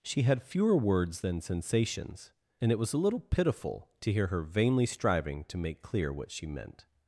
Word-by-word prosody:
She 140 - 0
had 130 0 +4
fewer 200 - +3
words 95 - +2
than 90 -3 -3
sensations, 110 +7 -2 0.3
and 115 - +3
it 115 - +3
was 115 -1 -1
a 145 - +1
little 205 +8 +2
pitiful 180 -4 -1
to 110 - 0
hear 100 -2 +1
her 90 -3 -2
vainly 120 +10 +3
striving 75 -9 0
to - - -10
make 80 -3 -5
clear 70 -2 -2
what 70 - -9
she - - -8
meant. 75 -2 -11
105 Hz, 195 wpm, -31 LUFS, 85-125 Hz, 0.3 s, had